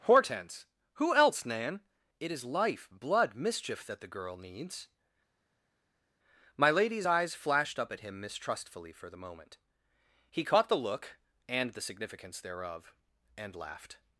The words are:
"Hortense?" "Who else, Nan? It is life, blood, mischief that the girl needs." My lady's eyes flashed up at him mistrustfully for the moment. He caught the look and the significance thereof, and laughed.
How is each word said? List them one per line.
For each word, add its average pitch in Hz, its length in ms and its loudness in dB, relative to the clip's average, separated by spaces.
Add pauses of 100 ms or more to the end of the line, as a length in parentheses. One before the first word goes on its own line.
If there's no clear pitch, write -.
"Hortense?" 123 600 6 (280)
"Who 320 200 0
else, 294 320 6
Nan? 120 360 -4 (380)
It 165 120 -6
is 139 120 -6
life, 156 460 -2
blood, 139 460 0
mischief 139 500 -4
that 104 160 -10
the 101 60 -14
girl 92 280 -8
needs." 92 540 -14 (1700)
My 147 160 6
lady's 208 340 2
eyes 170 300 2
flashed 147 440 0
up 117 140 -4
at 98 80 -10
him 98 180 -10
mistrustfully 98 760 -8
for 90 160 -16
the 90 100 -18
moment. 85 380 -16 (720)
He 170 120 -4
caught 214 280 4
the 220 60 4
look 110 420 -4 (320)
and 123 240 -2
the 107 100 -10
significance 98 560 -10
thereof, 90 540 -10 (420)
and 104 180 -12
laughed. 78 440 -12 (220)